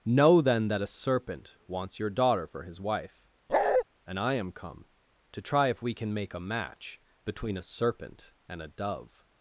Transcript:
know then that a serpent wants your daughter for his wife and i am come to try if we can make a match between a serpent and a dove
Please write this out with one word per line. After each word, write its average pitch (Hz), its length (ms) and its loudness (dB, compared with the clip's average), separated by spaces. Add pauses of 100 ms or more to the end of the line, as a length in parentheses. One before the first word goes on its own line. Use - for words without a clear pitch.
know 147 380 8
then 117 280 4
that 104 120 0
a 101 60 -2
serpent - 680 -4 (100)
wants 92 320 -8
your 107 100 -2
daughter 101 380 2
for 71 180 -12
his 87 160 -12
wife 98 480 -6 (800)
and 95 120 -6
i 123 160 0
am 95 180 -4
come - 340 -14 (460)
to 104 100 -10
try 143 260 2
if - 140 -2
we 120 100 -2
can 107 220 -4
make 101 180 -4
a 87 80 -8
match 92 600 -8 (240)
between 104 320 -4
a 90 60 -6
serpent - 680 -4 (160)
and 87 140 -8
a 78 60 -10
dove 80 580 -8 (140)